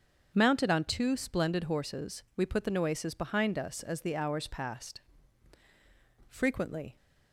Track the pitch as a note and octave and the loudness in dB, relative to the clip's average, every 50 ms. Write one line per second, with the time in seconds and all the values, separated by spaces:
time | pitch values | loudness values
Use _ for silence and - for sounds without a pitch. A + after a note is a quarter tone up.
0 | _ _ _ _ _ _ _ G3+ G#3+ B3 C#4 - C4+ G3+ E3 D#3+ D#3 - - - | _ _ _ _ _ _ _ 6 8 8 6 6 4 4 4 2 2 0 -2 0
1 | A#3+ B3 C4+ B3 - - - F3+ E3 D#3+ F3 F3+ E3+ D3+ D#3+ D3 C#3+ - - C3+ | 0 0 0 -2 -4 -2 0 2 2 2 2 0 0 0 -2 -2 -2 -4 -6 -6
2 | D3 - - - - _ _ - F#3 - - G#3+ - A3 G3 F#3 E3+ D#3 D#3 - | -8 -8 -10 -12 -14 _ _ -2 0 2 0 -2 0 2 0 2 2 2 0 -2
3 | - E3 - - E3 - - G#3 A3 A3 F#3 C#3+ C3 - - - - - E3 D#3 | -4 -6 -4 -6 -6 -2 0 2 2 2 0 -2 -4 -4 -8 -8 -6 -6 -6 -4
4 | - F3 D3 D#3 D3+ D3+ D3 D3+ - - - - C3+ B2 A2+ B2 - - - - | -4 -4 -2 -2 -2 -2 -2 -2 -4 -6 -6 -6 -6 -6 -6 -8 -12 -14 -16 -18
5 | _ - - - - _ _ _ - - - _ - - _ _ _ - - _ | _ -20 -20 -20 -20 _ _ _ -20 -20 -20 _ -20 -20 _ _ _ -20 -20 _
6 | - _ _ _ - - - - B3+ C4+ B3+ - F3 - - D#3+ D3 - - _ | -20 _ _ _ -20 -20 -4 0 0 0 2 0 -6 -4 -4 -8 -10 -10 -14 _
7 | _ _ _ _ _ _ | _ _ _ _ _ _